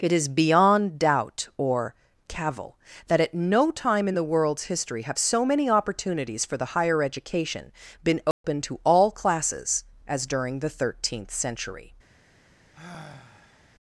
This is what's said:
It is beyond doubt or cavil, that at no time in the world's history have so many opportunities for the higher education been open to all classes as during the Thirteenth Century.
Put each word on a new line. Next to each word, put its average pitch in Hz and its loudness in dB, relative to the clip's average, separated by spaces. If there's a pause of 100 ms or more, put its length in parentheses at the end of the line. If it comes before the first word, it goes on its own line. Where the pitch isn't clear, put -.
It 170 0
is 160 2
beyond 165 4
doubt 143 0 (100)
or 123 0 (340)
cavil, 143 -8 (280)
that 165 4
at - 0
no 196 4
time 214 0
in 190 -2
the 170 0
world's 156 0
history 131 -6
have 135 -6
so 233 0
many 277 0
opportunities 180 -2
for 139 -4
the 131 -4
higher 165 2
education 135 -6 (280)
been 165 2
open 151 -2
to - -12
all 185 6
classes - -4 (240)
as 131 -4
during 131 -4
the 156 -4
Thirteenth - -6
Century. - -8 (1900)